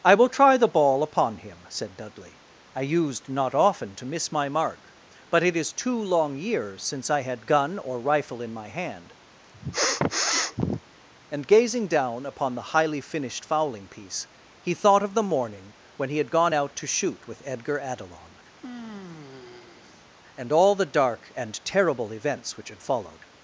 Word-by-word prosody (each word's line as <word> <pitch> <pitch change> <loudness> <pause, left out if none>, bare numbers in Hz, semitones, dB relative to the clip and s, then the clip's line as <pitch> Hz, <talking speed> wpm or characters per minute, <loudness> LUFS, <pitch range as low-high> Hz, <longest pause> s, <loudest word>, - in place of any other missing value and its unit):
"I - - +10
will 245 +4 +6
try 270 +1 +7
the 235 -3 +5
ball 145 -6 +4
upon 135 -8 0
him," 90 -5 -18
said - - -7
Dudley; - - -16 0.3
"I 130 - -6
used 145 -3 -1
not 135 -1 -1
often 195 - +2
to 125 - -11
miss 160 +5 -4
my 145 -3 -1
mark, 155 +2 -3 0.3
but 170 0 +4
it 180 0 +3
is 160 -3 -1
two 250 -2 -2
long 160 -8 0
years 105 - -4
since 135 -2 -4
I 145 -1 +2
had 125 -4 -7
gun 145 - +2
or 130 -9 -7
rifle 145 -2 0
in 120 -1 -8
my 110 -2 -12
hand;" - - -9 2.2
and 145 -2 -6
gazing 225 0 +5
down 130 -5 -1
upon 135 -2 -4
the 120 -1 -9
highly 160 -3 +2
finished 140 -4 -6
fowling 145 -11 -2
piece, 95 -1 -8 0.3
he 175 -1 -2
thought 200 -1 +6
of 205 0 -4
the 225 - +3
morning 105 - -4 0.2
when 135 -1 -4
he 150 - -3
had 150 - -1
gone 170 0 +3
out 145 -2 0
to - - -7
shoot - - -1
with - - -14
Edgar 140 +2 -4
Adelon, 130 -2 -11 2.0
and 125 +2 -10
all 185 +6 +7
the 195 -2 -1
dark 130 -7 +1
and 110 -3 -7
terrible 145 - +1
events 110 - -5
which - - -16
had - - -15
followed. - - -5
145 Hz, 170 wpm, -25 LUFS, 125-170 Hz, 2.2 s, I